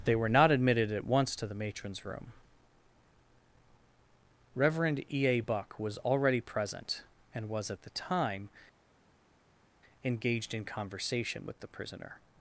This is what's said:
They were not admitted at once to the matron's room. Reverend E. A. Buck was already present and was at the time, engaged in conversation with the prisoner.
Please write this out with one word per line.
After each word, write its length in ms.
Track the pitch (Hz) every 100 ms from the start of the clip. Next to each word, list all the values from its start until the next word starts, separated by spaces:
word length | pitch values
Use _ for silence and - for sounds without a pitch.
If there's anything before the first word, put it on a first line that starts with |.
They 120 | -
were 140 | 113 110
not 220 | 123 160
admitted 400 | 135 127 117 107
at 140 | 104
once 300 | - 135 135
to 120 | - 107
the 80 |
matron's 500 | 101 107 - 101 95
room. 280 | 98 - 120 - - _ _ _ _ _ _ _ _ _ _ _ _ - _ _ _ _ _ _ _
Reverend 480 | 123 143 160 165 143 -
E. 160 | 143 135
A. 140 | 123
Buck 360 | 117 107 98 -
was 220 | 107 107
already 420 | 127 139 135 123
present 640 | - 110 104 - - - - - _
and 140 | 117 110
was 200 | 110 104
at 140 | 95
the 60 | -
time, 580 | - - 185 127 98 101 - - _ _ _ _ _ _ _ _ _ _ _ - _
engaged 500 | 131 117 120 117 -
in 100 | 110
conversation 800 | 104 - 101 98 - 120 113 - -
with 140 | -
the 80 | -
prisoner. 540 | - - - - - _ _